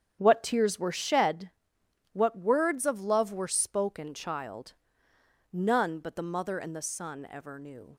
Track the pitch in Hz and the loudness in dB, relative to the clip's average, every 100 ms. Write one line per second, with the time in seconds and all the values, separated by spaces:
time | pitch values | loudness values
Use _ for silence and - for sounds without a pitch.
0 | _ _ 196 226 - 233 214 - 180 - | _ _ 6 6 2 2 2 2 -4 -4
1 | - 294 175 165 190 _ _ _ _ _ | 2 4 4 0 -12 _ _ _ _ _
2 | _ 190 226 214 180 277 330 277 285 214 | _ 0 0 2 2 4 4 2 -2 -2
3 | 196 214 214 196 185 - - 202 202 196 | 0 2 2 -4 -2 -2 0 -2 -2 -4
4 | 151 143 - 151 127 104 - _ _ _ | -12 -8 -6 -6 -6 -12 -16 _ _ _
5 | _ _ _ _ _ 180 196 247 190 160 | _ _ _ _ _ -2 2 4 2 -2
6 | 160 - 170 175 185 190 165 160 - - | -8 -6 -4 -4 -4 -6 -6 -8 -8 -8
7 | 170 143 139 143 143 139 143 127 101 | -10 -10 -12 -14 -14 -14 -14 -16 -16